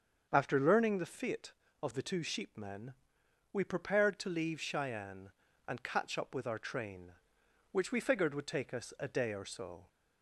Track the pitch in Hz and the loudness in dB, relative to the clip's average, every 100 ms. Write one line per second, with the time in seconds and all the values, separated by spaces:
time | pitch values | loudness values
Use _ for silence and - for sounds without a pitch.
0 | _ _ _ 147 - 143 143 214 226 202 | _ _ _ 2 4 4 8 8 6 2
1 | 170 - 233 - - _ _ _ 139 120 | -2 -4 -4 -4 -8 _ _ _ -4 -4
2 | - 185 151 - - - 101 101 123 - | -2 -2 -2 -4 -6 -8 -8 -6 -10 -14
3 | _ _ _ _ _ 202 180 175 - 202 | _ _ _ _ _ 0 0 -2 2 6
4 | 208 190 196 165 160 156 - 156 135 110 | 6 2 -4 0 0 -2 -2 -2 -2 -4
5 | 98 95 95 _ _ _ - 123 - 208 | -6 -10 -14 _ _ _ -8 -6 -2 -2
6 | - - - 139 123 110 - 135 107 92 | -2 -6 -4 -4 -4 -4 -4 -4 -6 -10
7 | 90 87 _ _ _ _ _ - 180 240 | -16 -20 _ _ _ _ _ 0 2 0
8 | - 226 160 143 139 151 123 123 - - | 2 2 2 0 -2 -4 -2 -6 -8 -8
9 | 135 139 120 101 98 - 92 87 92 _ | -2 0 0 -2 -6 -10 -10 -12 -16 _
10 | _ _ | _ _